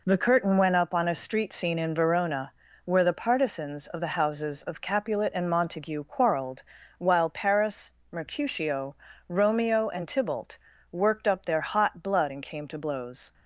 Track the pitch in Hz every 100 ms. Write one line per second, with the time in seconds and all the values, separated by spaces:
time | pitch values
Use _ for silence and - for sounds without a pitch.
0 | - 190 - 254 202 190 190 180 175 175
1 | 170 165 - 220 220 - 170 165 165 160
2 | 165 175 170 139 139 _ _ - - 185
3 | 180 170 226 254 269 - 147 147 - 170
4 | 160 151 151 147 151 143 - 160 - 208
5 | 208 208 214 185 175 170 170 160 147 151
6 | 143 - 247 143 131 131 - - - _
7 | 180 175 165 - 202 208 214 - - _
8 | _ 170 156 - 285 - 156 139 135 -
9 | - - - 180 208 226 226 220 220 185
10 | 170 269 208 123 - - _ _ _ 175
11 | 208 214 214 190 - 160 - 214 208 175
12 | 196 190 147 139 - 151 147 156 151 139
13 | 123 123 - _